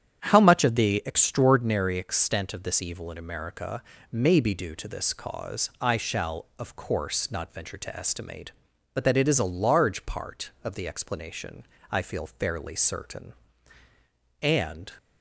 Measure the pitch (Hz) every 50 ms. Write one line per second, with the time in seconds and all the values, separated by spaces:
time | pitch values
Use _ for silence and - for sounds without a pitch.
0 | _ _ _ _ - - - 208 214 180 175 - - 127 117 120 113 104 101 104
1 | - - - - - - - - 131 131 135 127 120 113 107 101 95 92 90 90
2 | 90 - - - - - - 104 98 - - 95 90 110 - - 92 87 85 87
3 | 82 85 85 85 85 85 85 78 80 85 - - 90 92 101 123 _ - - -
4 | - _ - 113 123 156 185 160 117 107 98 92 95 82 78 - - 104 101 95
5 | - - - - - - - 50 - - 104 - - - _ _ 135 123 117 110
6 | - - - 107 87 82 80 80 - _ _ - - - - - - - 117 85
7 | 73 76 - - - - - 87 82 - _ - 82 - - - - - - -
8 | - - - - - - - 82 - - - _ _ _ _ _ _ _ _ 131
9 | - 135 123 131 135 147 143 135 104 92 90 90 98 117 143 170 151 110 90 -
10 | _ - - - - - - - - - _ _ - 113 104 110 90 82 - -
11 | - - 98 80 80 82 - - - - 50 - - _ _ _ - _ 104 98
12 | - - - 85 78 - _ _ - 85 85 80 73 78 78 - - - - -
13 | - _ - - 50 - - _ _ _ _ _ _ _ - - - _ _ _
14 | _ _ _ _ _ _ _ _ - 147 160 139 87 78 78 80 98 - - -
15 | _ _ _ _